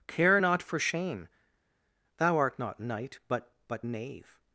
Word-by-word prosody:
Care 190 +4 +6
not 180 -1 +3
for 165 - -4
shame: 165 - -2 0.9
thou 165 0 +4
art 135 -2 +1
not 110 -4 -6
knight 120 +3 -7
but 120 0 -4 0.2
but 120 0 -7
knave.' 120 +3 -9
130 Hz, 145 wpm, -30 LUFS, 120-170 Hz, 0.9 s, Care